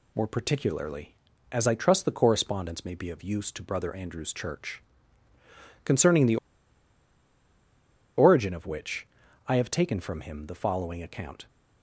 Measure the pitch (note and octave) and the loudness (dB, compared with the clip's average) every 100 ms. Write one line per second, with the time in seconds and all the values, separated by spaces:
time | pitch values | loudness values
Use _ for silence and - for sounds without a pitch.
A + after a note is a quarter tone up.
0 | _ - - - - C#3+ G#2+ D#2 D2+ C#2+ | _ -4 -2 -4 -2 0 0 -2 -6 -8
1 | D2 _ _ _ _ A#2+ A2+ A2+ - F#3+ | -12 _ _ _ _ 0 2 2 4 4
2 | - - A#2+ A2 - G2 F2 D#2+ F2+ F2 | 2 2 4 4 0 -4 -4 -8 -8 -8
3 | F2 D#2+ F2+ G#2 G2+ - F#2+ F#2+ E2+ F#2 | -8 -8 -6 -4 -6 -12 -6 -4 -4 -6
4 | F2+ E2 D#2 - F2 C#2+ - - _ _ | -10 -8 -10 -8 -8 -8 -12 -14 _ _
5 | _ _ _ _ _ - - - - C#3 | _ _ _ _ _ -20 -20 -10 0 4
6 | F3 E3 B2 A2 _ _ _ _ _ _ | 6 6 4 2 _ _ _ _ _ _
7 | _ _ _ _ _ _ _ _ _ _ | _ _ _ _ _ _ _ _ _ _
8 | _ - D#3 D#3+ G2+ E2+ D#2+ D#2 - - | _ 6 6 6 2 -6 -8 -8 -8 -12
9 | - _ _ _ - B2+ A#2+ - - G2 | -12 _ _ _ 0 0 2 0 0 0
10 | - D#2+ D#2+ D2+ D2+ F2 G#2+ F#2 E2+ E2+ | -4 -8 -8 -12 -12 -4 -2 -2 -4 -8
11 | E2+ - D#2 - - _ _ _ | -10 -10 -10 -12 -20 _ _ _